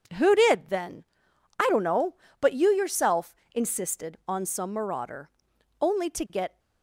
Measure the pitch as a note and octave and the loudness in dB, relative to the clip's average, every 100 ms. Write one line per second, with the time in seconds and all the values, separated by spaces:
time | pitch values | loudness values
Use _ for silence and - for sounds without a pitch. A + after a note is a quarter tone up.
0 | _ F3 E4+ G#4 A#4 G#3+ D3 F#3+ F3 F#3 | _ 2 4 6 6 4 0 -6 -6 -14
1 | _ _ _ _ _ - C5 C4 E3+ F#3 | _ _ _ _ _ -2 2 2 2 0
2 | E4+ - _ _ C#4 B3+ F#4+ G4 F#4 - | 0 -6 _ _ 0 2 2 2 0 0
3 | A#3+ G3+ - _ _ A#3 A#3 - F#3 - | 0 0 -4 _ _ -6 -4 -4 -6 -8
4 | D#3+ D#3+ - F#3+ F#3 - F#3 G#3+ G#3 C#3+ | -10 -12 -8 -6 -6 -6 -6 -6 -6 -6
5 | A#2+ C3+ D3 _ _ _ _ _ D#4+ G#4 | -8 -12 -16 _ _ _ _ _ 0 0
6 | F4 - D4+ G3 F#3 _ _ _ | -2 -6 -6 -4 -6 _ _ _